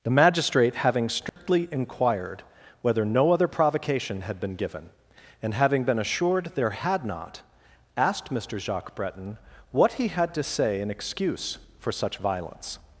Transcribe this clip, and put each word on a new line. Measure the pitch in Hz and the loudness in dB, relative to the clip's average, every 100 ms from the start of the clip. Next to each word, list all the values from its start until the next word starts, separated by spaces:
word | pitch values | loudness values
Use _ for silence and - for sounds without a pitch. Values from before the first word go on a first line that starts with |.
The | 117 | 4
magistrate | 135 165 170 - 135 120 | 6 6 6 2 4 4
having | - 131 120 117 | 4 2 2 -2
strictly | - - - - 175 170 | -2 -6 -8 0 0 0
inquired | 135 120 - 123 104 90 92 - _ - _ | -4 -6 0 0 0 -4 -10 -16 _ -20 _
whether | 120 110 | 2 2
no | 107 120 151 | 4 4 6
other | 175 170 | 4 2
provocation | - 156 147 - 135 - 98 | 4 2 2 -2 -2 -4 -6
had | 92 95 | -6 -6
been | 98 | -6
given, | 92 95 82 80 _ _ - - _ | -4 -4 -6 -14 _ _ -20 -20 _
and | 110 | -4
having | 107 139 135 | 2 2 4
been | 127 113 | 2 0
assured | 104 - 175 185 170 | -2 0 0 0 -2
there | - 113 | -2 -2
had | 101 175 190 | -2 -2 -2
not, | 123 85 82 - _ _ _ _ _ | -4 -8 -10 -16 _ _ _ _ _
asked | - 147 208 - | 0 0 0 -4
Mister | 127 - 104 | -6 -4 -8
Jacques | - 95 - | -4 -6 -6
Breton | - 95 95 95 107 - - - | -6 -6 -6 -12 -12 -18 -20 -4
what | 123 214 | 4 4
he | - 226 | 2 -4
had | 165 170 | 0 -2
to | 156 | -2
say | 143 - 120 98 | -4 0 0 0
in | 104 | -4
excuse | 101 - - 190 104 - - - - | -6 -10 -4 -2 -2 -8 -10 -16 -8
for | - | -6
such | - 101 - | -2 -4 -2
violence? | 101 92 85 - - - - - | -2 -2 -6 -12 -14 -16 -18 -20